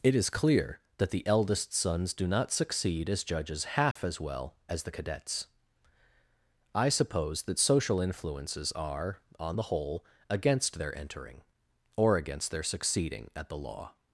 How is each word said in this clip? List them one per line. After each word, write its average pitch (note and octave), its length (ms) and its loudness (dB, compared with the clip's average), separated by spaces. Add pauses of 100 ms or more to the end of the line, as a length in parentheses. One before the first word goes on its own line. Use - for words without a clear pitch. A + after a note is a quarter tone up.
It C3 120 6
is G#2+ 160 4
clear - 480 4 (180)
that - 140 2
the G2 160 -2
eldest G#2 480 2
sons F2 400 0
do F#2+ 100 0
not G2 260 0
succeed E2 560 0
as G2+ 160 -2
judges D#2 520 -4
half C#3+ 280 2
as F2 160 -4
well C2+ 360 -6 (120)
as E2+ 140 -4
the F2 100 -8
cadets. - 580 -8 (1300)
I A#2 140 4
suppose D#2+ 540 0
that - 180 -2
social C#3 400 4
influences E2+ 720 -4
are, D#2 480 -4 (180)
on E2 200 -4
the A2 140 -2
whole, D2+ 360 -2 (240)
against G#2 500 0
their D2+ 200 -4
entering, C2+ 460 -12 (540)
or G#2+ 200 6
against D2 340 -4
their D#2+ 140 -2
succeeding D#2 720 -2
at - 120 -8
the D2+ 100 -6
law. - 360 -10 (180)